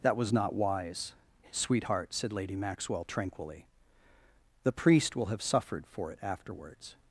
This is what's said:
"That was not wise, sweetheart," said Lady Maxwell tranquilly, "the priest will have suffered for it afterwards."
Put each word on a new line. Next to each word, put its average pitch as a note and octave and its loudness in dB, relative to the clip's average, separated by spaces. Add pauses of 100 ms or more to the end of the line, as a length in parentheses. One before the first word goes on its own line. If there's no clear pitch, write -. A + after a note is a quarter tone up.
"That A2+ 4
was A2+ 2
not G#2 2
wise, G2 -4 (380)
sweetheart," G#2 0
said G#2+ -4
Lady G2 -4
Maxwell G2 -4
tranquilly, E2 -6 (960)
"the C3 4
priest - 6
will A2+ -2
have G#2+ -6
suffered - 0
for E2 -8
it - -14
afterwards." F2+ -10 (140)